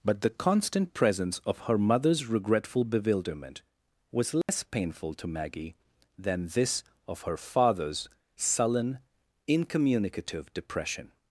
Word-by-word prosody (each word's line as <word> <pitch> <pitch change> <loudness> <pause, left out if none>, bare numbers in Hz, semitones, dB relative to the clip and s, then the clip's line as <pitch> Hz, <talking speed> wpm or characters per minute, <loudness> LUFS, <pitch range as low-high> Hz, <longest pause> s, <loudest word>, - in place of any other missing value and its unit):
But 105 -1 +1
the 115 - +3
constant 195 - +2
presence 90 -3 +2
of - - -1
her 115 -2 +4
mother's 125 +9 +4
regretful 110 +2 +1
bewilderment 100 - -1 0.5
was 120 +1 0
less 175 +5 +1
painful 80 -3 -5
to 80 - -10
Maggie 80 0 -7 0.4
than 95 -2 -3
this 125 +10 +1 0.2
of - - -9
her - - -3
father's 115 -12 +1 0.3
sullen, 120 +2 +2 0.5
incommunicative 145 - 0
depression. - - -5
115 Hz, 115 wpm, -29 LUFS, 90-130 Hz, 0.5 s, her